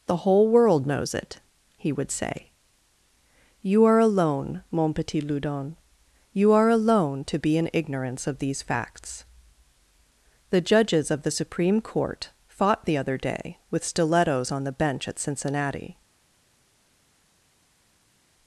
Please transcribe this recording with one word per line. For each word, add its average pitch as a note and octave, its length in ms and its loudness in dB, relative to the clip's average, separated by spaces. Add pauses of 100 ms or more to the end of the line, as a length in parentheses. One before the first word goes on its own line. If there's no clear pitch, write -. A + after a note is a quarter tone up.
"The F3+ 100 0
whole G3 320 4
world A3 360 4
knows C#3+ 280 -4
it," - 280 -8 (360)
he D#3+ 140 -4
would C#3 200 -6
say; - 400 -8 (1080)
"you G#3 240 6
are A3 140 6
alone, E3+ 720 0
mon D#3+ 220 0
petit D#3 280 -4
Loudon, C#3+ 560 -6 (560)
you G#3 180 4
are A3 180 6
alone G#3+ 560 2
to - 120 -4
be D#3 200 2
in E3 160 0
ignorance C3+ 540 -4
of C#3 120 -6
these C3+ 220 -6
facts. - 640 -10 (1200)
The F#3 120 2
judges G#3+ 500 2
of D3 120 -4
the D#3 80 -2
Supreme F#3 500 -2
Court - 500 -6 (160)
fought - 380 0
the D#3 120 0
other C3+ 200 -4
day - 420 -8 (100)
with E3 140 -4
stilettos D#3+ 680 0
on C#3 120 -4
the C3+ 80 -6
bench C3+ 360 -4
at - 120 -12
Cincinnati. C#3+ 800 -6 (2500)